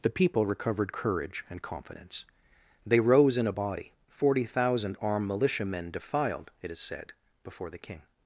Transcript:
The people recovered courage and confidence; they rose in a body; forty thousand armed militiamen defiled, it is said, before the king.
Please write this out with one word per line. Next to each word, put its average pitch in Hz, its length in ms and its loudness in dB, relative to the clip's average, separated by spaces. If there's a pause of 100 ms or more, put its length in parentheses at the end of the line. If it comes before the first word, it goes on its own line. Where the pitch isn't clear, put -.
The 117 80 2
people 113 360 2
recovered 101 500 -2
courage 87 580 -4
and 90 120 -10
confidence; - 640 -12 (640)
they 117 140 6
rose 127 360 8
in 117 100 2
a 98 60 0
body; 98 420 -4 (160)
forty 139 360 0
thousand 120 560 0
armed 104 260 0
militiamen 98 640 -2
defiled, 90 600 -4 (100)
it 85 100 -8
is 82 80 -8
said, - 340 -10 (300)
before 92 280 -12
the 85 80 -16
king. 80 240 -16 (240)